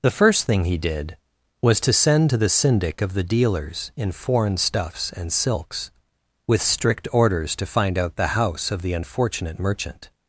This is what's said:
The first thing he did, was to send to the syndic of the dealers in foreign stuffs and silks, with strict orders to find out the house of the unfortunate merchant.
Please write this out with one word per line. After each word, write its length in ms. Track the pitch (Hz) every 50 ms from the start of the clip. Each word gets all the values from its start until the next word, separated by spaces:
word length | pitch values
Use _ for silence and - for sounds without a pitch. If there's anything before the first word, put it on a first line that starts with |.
| -
The 80 | 127
first 340 | - - 208 220 208 - -
thing 200 | - 110 95 85
he 140 | 87 90 80
did, 360 | 78 82 78 76 73 80 - _ _ _ _ _ _ _ _ _
was 180 | - 117 110 -
to 120 | - 143 -
send 380 | - - 156 151 156 160 151
to 80 | 135
the 100 | 113 107
syndic 540 | 101 - - - 143 123 101 87 80 78 -
of 100 | 104 92
the 120 | 92 98 90
dealers 680 | 85 110 117 123 113 95 82 76 78 - - - - _
in 160 | - 110 95 87
foreign 420 | - - - 127 120 110 104 95
stuffs 560 | 87 - - - 104 87 80 - - - -
and 180 | - - 87 82
silks, 640 | - - - 131 120 - - _ - - - - _ _ _ _ _ _ _ _ _ _ _
with 140 | - 117 104
strict 440 | - - - - - 117 110 - - -
orders 420 | - 120 117 110 92 82 80 78 -
to 100 | - 98
find 320 | - - 113 101 98 90
out 180 | 92 90 85 -
the 120 | - 92
house 440 | 82 - 110 117 98 82 - - -
of 100 | 107 90
the 120 | 87 92 87
unfortunate 680 | 85 82 - - - 123 110 - - 92 82 87 95
merchant. 500 | 90 95 101 - - - - _ - - _ _ _